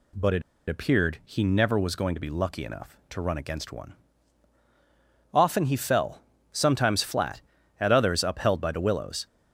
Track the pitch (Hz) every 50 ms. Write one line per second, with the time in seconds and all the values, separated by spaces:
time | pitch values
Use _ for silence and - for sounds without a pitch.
0 | _ _ - 101 92 101 92 90 - _ _ _ _ - 82 - - - 139 104
1 | 87 82 80 - - - - - 104 95 95 101 113 107 113 107 95 90 87 -
2 | 98 92 87 80 76 76 76 85 92 90 - - 67 57 52 50 - - - _
3 | _ _ - 98 85 87 82 76 71 - 80 78 - - - 58 - - - _
4 | _ _ _ _ _ _ _ _ _ _ _ _ _ _ _ _ _ _ _ _
5 | _ _ _ _ _ _ - 147 170 170 - 214 165 131 139 123 - - 135 110
6 | 69 - - - _ _ _ _ _ _ - - - 151 139 - 127 113 104 -
7 | - - - 120 87 62 - - _ _ _ _ _ _ _ _ 101 101 117 131
8 | 117 95 87 82 - 90 90 - - 113 95 82 82 82 80 85 87 104 101 73
9 | 50 50 - - - _ _ _ _ _